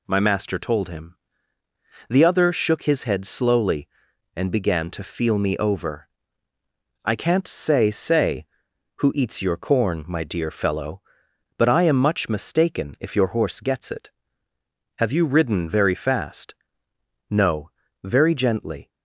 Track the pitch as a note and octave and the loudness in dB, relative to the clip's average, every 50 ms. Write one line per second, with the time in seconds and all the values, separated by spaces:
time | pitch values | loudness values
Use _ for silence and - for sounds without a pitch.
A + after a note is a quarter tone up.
0 | _ - F#2+ G2 G2+ G#2+ G2+ F#2+ - - F#2+ F2 - - A#2 G#2+ F#2 F#2 F2 D#2+ | _ 0 0 2 4 2 2 0 -2 -6 -6 -6 -2 -2 -2 -2 -2 -4 -8 -12
1 | E2 E2+ - _ _ _ _ _ _ _ _ _ _ _ _ _ _ _ _ - | -12 -14 -20 _ _ _ _ _ _ _ _ _ _ _ _ _ _ _ _ -20
2 | - _ A#2+ C3+ D#3 E3+ F3+ F3+ F3+ F3 E3+ - - - D#3+ D#3 - D3+ D3 C3 | -8 _ 4 6 6 6 6 4 2 2 0 -2 0 0 0 0 2 0 0 0
3 | - B2 G2+ F#2+ G2+ - - - B2 A#2+ B2 A#2+ A2 F#2+ E2 D2+ D2 _ _ _ | 0 -2 -2 -2 -2 -6 -4 0 2 2 4 4 2 2 0 -2 -4 _ _ _
4 | _ _ _ _ _ _ _ - F#2 F#2+ F2 G#2+ F#2+ G2+ F#2 E2 D#2+ F2 - - | _ _ _ _ _ _ _ -4 -4 -2 -2 0 0 0 0 0 -2 -6 -8 -12
5 | F#2+ - - - B2 A#2 G#2+ G2+ G2+ G2 F#2 - G#2 G#2 G2+ E2+ E2+ D#2+ D2+ D2 | -14 -14 -6 -2 0 0 2 2 0 0 0 0 0 -2 -2 -2 -4 -6 -8 -8
6 | _ _ _ _ _ _ _ _ _ _ _ _ _ _ _ _ _ _ _ _ | _ _ _ _ _ _ _ _ _ _ _ _ _ _ _ _ _ _ _ _
7 | _ - A2+ A2 - E3+ F3+ F#3+ F#3 - - - - - D3+ C3 A2+ G#2+ G#2+ - | _ -4 -4 -2 0 0 0 0 -2 -4 -6 -4 0 2 4 4 4 2 0 -2
8 | - - E3 D#3+ A2+ E2+ C#2+ C2 - _ _ _ _ _ _ _ _ _ _ - | 0 2 2 2 2 0 -2 -4 -8 _ _ _ _ _ _ _ _ _ _ 0
9 | - C#3 - C#3+ B2+ A2 - - F#2+ F#2 E2+ - - - D3 C3 A#2 F#2+ E2+ D#2+ | 0 0 2 0 -4 -4 -4 -4 -2 -2 -2 -2 0 0 2 2 2 0 -2 -4
10 | D2+ D#2+ F2 E2 E2 D2 - E2+ D#2+ D#2 - - - E2+ D2+ D#2 C#2+ D2+ F2+ - | -6 -6 -4 -6 -4 -4 -4 -4 -4 -4 -6 -2 -2 -2 -2 -2 -6 -8 -10 -12
11 | _ _ _ _ _ _ _ _ _ _ _ - A#2 A#2 B2+ E3 F3+ E3 C#3+ B2+ | _ _ _ _ _ _ _ _ _ _ _ 0 2 2 4 4 4 2 2 2
12 | C3 D3 E3+ - - - A2 G#2 - - - D#3 E3 E3 _ - D2+ C#2+ C#2 _ | 2 0 0 -2 -4 -4 -4 -2 -2 0 2 2 0 2 _ -6 -8 -8 -10 _
13 | - - - G2+ F#2+ F#2 G2+ A#2 A2 F#2+ - - - - C3 - - - - - | -12 -4 0 0 0 2 2 -2 -2 0 -2 -4 -4 -4 -4 -4 -4 -8 -8 -8
14 | - - _ _ _ _ _ _ _ _ _ _ _ _ _ _ _ _ _ - | -10 -18 _ _ _ _ _ _ _ _ _ _ _ _ _ _ _ _ _ -2
15 | A#2 G#2+ B2+ E3+ E3+ C#3 C3 D#3 D#3 A#2+ G#2+ F2+ E2+ D#2+ F2+ G#2+ G2+ F#2+ F#2 - | -2 0 2 0 0 2 2 2 2 2 0 -2 0 0 0 2 2 2 2 0
16 | - C3+ C3 A2 D#2+ C#2+ - - - - - _ _ _ _ _ _ _ _ _ | 0 -2 0 0 -4 -6 -8 -12 -12 -12 -16 _ _ _ _ _ _ _ _ _
17 | _ _ _ _ _ _ G#2+ G#2 G2+ F2 D#2+ D#2 D2+ - _ _ _ _ _ _ | _ _ _ _ _ _ 0 2 2 2 2 -2 -6 -14 _ _ _ _ _ _
18 | - G2 G#2 C3 D#3 E3 E3 B2+ B2+ B2 A2 G#2+ - E2 D#2 C#2+ - _ _ _ | -8 0 2 2 4 2 2 2 0 0 0 0 -4 -8 -10 -10 -12 _ _ _